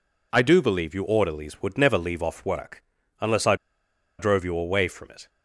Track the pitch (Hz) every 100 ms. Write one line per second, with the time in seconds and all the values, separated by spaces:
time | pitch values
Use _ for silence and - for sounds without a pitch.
0 | _ _ _ 120 123 160 131 92 80 92
1 | 98 110 90 76 76 - 98 135 139 98
2 | 85 85 82 - 98 87 - - _ _
3 | _ _ 110 107 - 98 _ _ _ _
4 | _ - 107 98 90 85 85 98 90 -
5 | - - - _